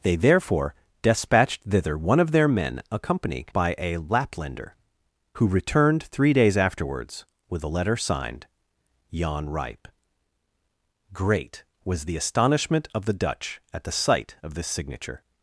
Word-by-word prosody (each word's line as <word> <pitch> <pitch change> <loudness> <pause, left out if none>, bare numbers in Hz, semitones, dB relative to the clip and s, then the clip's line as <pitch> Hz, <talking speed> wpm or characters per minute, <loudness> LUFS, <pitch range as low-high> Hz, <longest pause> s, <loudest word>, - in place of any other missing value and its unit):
They 90 -3 +2
therefore 105 - +3 0.3
despatched - - +4
thither 95 -7 0
one 80 - +3
of 175 -3 +3
their 155 -1 +6
men 65 - -1
accompanied 65 - -4
by 85 0 +1
a 85 -1 -4
Laplander, 75 -4 -4 0.6
who 115 - +2
returned 150 - +3
three 145 +2 +2
days 110 -7 +5
afterwards 95 -8 -2 0.2
with - - -6
a - - -4
letter 90 +9 -1
signed - - -4 0.7
Jan 75 -3 -4
Rijp. 75 -1 -7 1.3
Great 95 +1 -2 0.2
was 90 -5 -4
the 85 -1 -5
astonishment 150 - +1
of 110 -3 -4
the 110 - 0
Dutch 95 - -5
at - - -10
the - - -7
sight - - +1
of 75 -1 -12
this 85 0 -6
signature. - - -7
95 Hz, 140 wpm, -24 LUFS, 80-125 Hz, 1.3 s, their